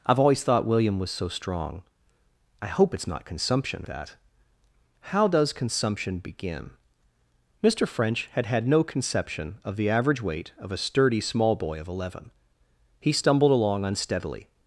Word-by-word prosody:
I've 125 +1 +4
always 140 0 +5
thought 120 -4 +3
William 110 -3 +2
was 95 -1 -4
so 90 - -4
strong. 90 -2 -6 0.8
I - - -6
hope - - +3
it's - - -6
not - - -7
consumption 125 -8 -2
that. - - -11 0.9
How 210 +3 +4
does 150 -6 +3
consumption 105 -6 -2
begin?" 85 -1 -10 0.9
Mister 220 +1 +4
French 115 0 -1
had 125 - -1
had 115 -1 -1
no 155 +3 +6
conception 110 - -4
of 100 -1 -7
the 105 0 0
average 120 +5 +2
weight 85 -5 -6
of - - -12
a - - -4
sturdy 130 -5 +3
small 110 +1 +2
boy 80 -3 -6
of 75 - -12
eleven. 90 0 -8 0.7
He 150 - +1
stumbled 145 -1 +5
along 105 -6 +2
unsteadily. 100 0 -4
115 Hz, 155 wpm, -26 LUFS, 95-135 Hz, 0.9 s, no